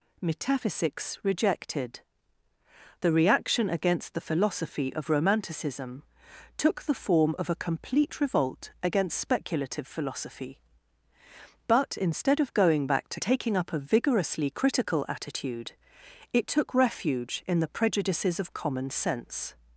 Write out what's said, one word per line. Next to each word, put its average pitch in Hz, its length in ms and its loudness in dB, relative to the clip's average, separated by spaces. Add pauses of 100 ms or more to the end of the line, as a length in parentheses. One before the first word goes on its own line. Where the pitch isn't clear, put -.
(200)
METAPHYSICS - 1000 -2
REJECTED. 175 760 -2 (1000)
The 170 120 4
reaction 190 560 4
against 170 440 0
the 165 80 -4
philosophy 160 720 -2
of - 160 -6
Romanticism 151 920 -2 (540)
took - 260 2
the 277 120 0
form 160 440 2
of 139 100 -2
a 170 60 0
complete - 640 -2
revolt 151 520 0 (120)
against 185 360 0
speculative 147 680 -4
philosophy. 135 760 -8 (1040)
But 254 300 2
instead 196 440 2
of 277 120 0
going 160 340 6
back 135 240 0
to - 100 -10
Taking 233 340 0
up 180 160 0
a 156 80 -2
vigorously 175 720 2
critical - 580 0
attitude, 127 680 -8 (600)
it 240 140 2
took - 260 0
refuge 165 720 0
in 175 140 2
the 160 80 2
prejudices 190 720 0
of 180 140 -6
"common 135 360 -4
sense." - 680 -6 (200)